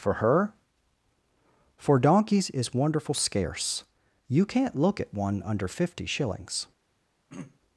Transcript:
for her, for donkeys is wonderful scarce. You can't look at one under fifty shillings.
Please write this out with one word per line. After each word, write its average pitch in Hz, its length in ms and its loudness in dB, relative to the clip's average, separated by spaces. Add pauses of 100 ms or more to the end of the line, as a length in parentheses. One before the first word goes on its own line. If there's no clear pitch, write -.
for 101 120 0
her, 156 380 2 (1300)
for 143 220 4
donkeys 196 500 4
is - 240 -6
wonderful 147 420 -2
scarce. - 680 -4 (440)
You 160 180 4
can't 254 300 -2
look 165 240 0
at - 140 -8
one 98 300 -2
under 101 240 -4
fifty - 380 -4
shillings. - 600 -6 (1120)